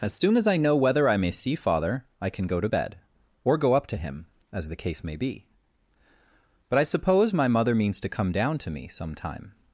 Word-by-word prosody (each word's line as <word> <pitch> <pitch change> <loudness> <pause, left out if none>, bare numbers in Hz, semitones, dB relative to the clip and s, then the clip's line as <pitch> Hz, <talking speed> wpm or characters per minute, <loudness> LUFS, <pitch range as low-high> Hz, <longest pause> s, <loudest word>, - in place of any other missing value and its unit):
"As 105 0 0
soon 200 +6 +5
as 235 -2 +3
I 200 -4 +4
know 150 -1 +3
whether 140 +1 +3
I 105 - +4
may 95 -2 0
see 130 - +2
father, 100 - -2
I 95 -1 -4
can 95 -3 -5
go 90 -1 -2
to 105 - -1
bed - - -2 0.5
or 155 - +3
go 135 -4 +3
up 140 - +2
to - - -5
him, 80 0 -10 0.2
as 80 - -7
the 80 - -9
case 85 -3 -6
may 75 -2 -8
be. - - -6 1.2
But - - +3
I - - +5
suppose 190 +7 +3
my 140 -7 +2
mother 115 0 +2
means 105 -3 +1
to - - -6
come 95 -4 -2
down 130 - -1
to 90 - -8
me 75 -5 -9
some 80 -1 -7
time?" - - -11
110 Hz, 235 wpm, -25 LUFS, -, 1.2 s, soon